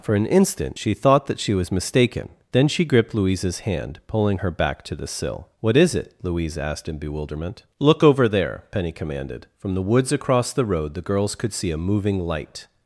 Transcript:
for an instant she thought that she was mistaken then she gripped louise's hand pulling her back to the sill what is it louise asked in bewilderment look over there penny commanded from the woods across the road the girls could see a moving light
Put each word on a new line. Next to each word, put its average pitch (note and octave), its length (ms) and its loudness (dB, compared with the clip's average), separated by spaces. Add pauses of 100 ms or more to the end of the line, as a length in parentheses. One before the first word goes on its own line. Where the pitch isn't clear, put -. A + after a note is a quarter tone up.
for G#2+ 140 0
an G#2 100 4
instant E3 540 2
she G#2 180 -2
thought C#3 320 4
that - 140 -6
she G#2+ 140 0
was F#2 160 0
mistaken - 580 0 (220)
then C3+ 180 4
she F3 160 0
gripped B2 280 4
louise's F#2+ 480 0
hand D2 460 -6
pulling G#2 320 0
her F#2 120 -4
back D2+ 340 -2
to F2 100 -8
the C#2+ 140 -8
sill - 400 -8 (100)
what A2+ 180 2
is E3 160 6
it - 300 -6
louise E2+ 340 -4
asked D2 300 -6
in D#2 120 -8
bewilderment D2+ 680 -8 (160)
look D3+ 240 4
over C3+ 260 6
there E2+ 420 -2
penny F2+ 200 -2
commanded C2+ 560 -8 (100)
from G2 160 -6
the F#2 80 -2
woods B2+ 320 2
across B2+ 400 0
the B2+ 140 0
road D#2 260 -2
the F2+ 80 -8
girls G2+ 340 -2
could A2+ 200 -6
see F#2 160 -4
a D#2 80 -4
moving G2 400 0
light E2 480 -8 (180)